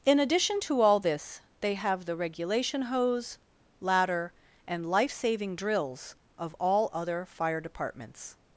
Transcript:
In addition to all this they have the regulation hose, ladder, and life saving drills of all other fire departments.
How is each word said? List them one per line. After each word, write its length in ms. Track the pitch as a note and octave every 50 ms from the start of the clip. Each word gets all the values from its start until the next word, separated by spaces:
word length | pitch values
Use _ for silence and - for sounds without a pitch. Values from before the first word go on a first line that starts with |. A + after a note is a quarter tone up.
| _
In 160 | C4+ C#4+ C#4+
addition 420 | C#4+ B3 D#4 F4+ - - G#4 G4+
to 200 | - - D4 B3+
all 180 | A3+ G#3 G#3 G3+
this 420 | G3+ F3 D3+ D3+ - - - - - _ _ _
they 140 | - G#3 G3+
have 300 | F#3+ G#3 G3+ F#3+ F#3 F3+
the 120 | E3+ E3+
regulation 680 | E3 F3 E3 E3 - E3+ F3 G#3 A#3+ B3+ - - C#4
hose, 560 | C4 A#3 C4 B3+ B3 B3 B3 A#3+ A#3+ - - - _ _ _ _ _ _ _ _
ladder, 520 | - F#3 F#3 F#3 F#3 F#3 F3+ E3+ E3+ F3 _ _ _ - _ _ _
and 240 | - F3 E3+ E3+ E3
life 220 | F3+ G3+ B3+ C#4
saving 460 | - - - A3+ A3+ G#3 G#3 G3 F3+
drills 600 | E3+ F#3+ G#3+ G#3+ G3 D3+ C3+ B2+ - - - - _ _ _ _ -
of 160 | E3+ D#3+ D#3+
all 340 | - F3 F#3 G3 G#3 A3 -
other 320 | - E3 E3+ E3+ E3+ F3 F#3
fire 340 | - - - E3+ E3 D#3+ D#3+
departments. 760 | D#3 E3 _ - D3 B2 - - A#2 A2+ - - - - - _ _ _ _